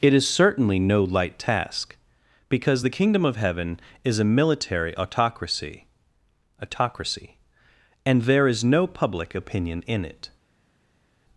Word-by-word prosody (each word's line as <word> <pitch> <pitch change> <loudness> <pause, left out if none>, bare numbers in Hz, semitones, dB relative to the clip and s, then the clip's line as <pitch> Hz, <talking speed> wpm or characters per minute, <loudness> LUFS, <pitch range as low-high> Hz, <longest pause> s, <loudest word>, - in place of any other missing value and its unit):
It 140 -1 +7
is 135 0 +5
certainly 135 - +4
no 100 +2 +3
light 90 -3 -1
task, - - -3 0.5
because 130 0 +1
the 130 -1 0
Kingdom 195 - +2
of 130 -6 0
Heaven 90 -4 -3 0.2
is 120 -5 0
a 110 - +2
military 110 - +1
autocracy 115 +5 -3 0.8
autocracy - - -4 0.7
and 130 -3 +4
there 135 +3 +5
is 120 -3 0
no 160 +9 +4
public 90 - -4
opinion 85 -1 -6
in 110 -6 -3
it. 80 - -14
115 Hz, 125 wpm, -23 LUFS, 95-135 Hz, 0.8 s, It